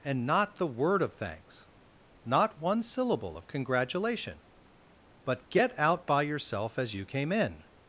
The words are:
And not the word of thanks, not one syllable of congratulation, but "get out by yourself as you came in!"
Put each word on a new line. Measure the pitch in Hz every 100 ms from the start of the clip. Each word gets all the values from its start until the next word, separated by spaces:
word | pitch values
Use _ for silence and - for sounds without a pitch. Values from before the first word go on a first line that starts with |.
And | 143 131
not | 123 175 202
the | - 175
word | 117 156 196
of | 123
thanks, | - 98 80 - - - - - - - -
not | 113 135 214 -
one | 165 220
syllable | 226 - 254 160 98 80
of | -
congratulation, | 143 123 127 127 180 220 233 - 80 - - - - - - - -
but | - 127 -
"get | 190 254 -
out | 151 175
by | - 143
yourself | 147 147 - 104 110 -
as | 123
you | 101
came | 98 135 147
in!" | 214 147 78 - -